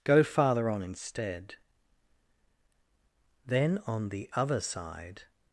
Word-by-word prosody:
Go 145 Hz, +2 st, +8 dB
farther 125 Hz, -7 st, +3 dB
on 105 Hz, -2 st, -2 dB
instead." 95 Hz, 0 st, -7 dB, 1.9 s
Then, 145 Hz, +10 st, +2 dB
on 110 Hz, -2 st, -3 dB
the 100 Hz, +2 st, -8 dB
other 130 Hz, 0 st, +1 dB
side. 85 Hz, 0 st, -8 dB
110 Hz, 100 wpm, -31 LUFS, 95-135 Hz, 1.9 s, Go